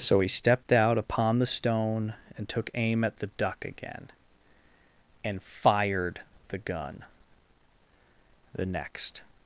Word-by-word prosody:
So 100 - +6
he 95 - +2
stepped 125 +6 +5
out 115 -1 +6
upon 110 +1 +1
the 125 - +3
stone, 110 -3 0 0.2
and 105 - -10
took 115 - -4
aim 115 -1 0
at 110 -1 -2
the 105 - -6
duck - - -3
again, - - -12 1.2
and 100 -3 -4 0.2
fired 95 -5 +2 0.3
the - - -7
gun. - - -8 1.5
The 95 - -3
next 90 -2 -5
110 Hz, 125 wpm, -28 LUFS, 100-115 Hz, 1.5 s, So